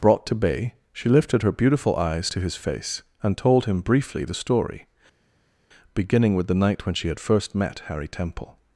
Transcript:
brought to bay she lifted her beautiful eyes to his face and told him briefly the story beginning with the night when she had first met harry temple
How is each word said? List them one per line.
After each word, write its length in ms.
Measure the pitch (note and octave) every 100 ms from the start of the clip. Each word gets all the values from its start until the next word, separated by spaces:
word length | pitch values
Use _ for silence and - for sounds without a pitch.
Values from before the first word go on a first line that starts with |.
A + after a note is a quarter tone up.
brought 240 | G#2+ G#2
to 100 | -
bay 380 | A2 F2+ C#2+ A#2+ _ _
she 180 | - A#2
lifted 340 | C#3 - A#2
her 100 | G2+
beautiful 440 | - B2 C#3+ A2 E2
eyes 340 | E2 E2 -
to 100 | F#2+
his 160 | F2+ -
face 460 | - B1 - - _ _
and 140 | G#2+ F#2
told 300 | B2+ B2+ A#2+
him 140 | F#2
briefly 440 | F2+ C3 - -
the 100 | -
story 540 | E2+ - A#2+ - - _ _ _ _ _ _ _ _ _ - _
beginning 400 | - F#2 A#2 A2+
with 120 | F#2 F2+
the 80 |
night 300 | F#2 G2 F#2+
when 100 | -
she 140 | E2+ E2+
had 120 | D2+
first 340 | - G#2+ -
met 260 | G2 G2 - -
harry 220 | D2+ D2
temple 500 | - F2 - - _ _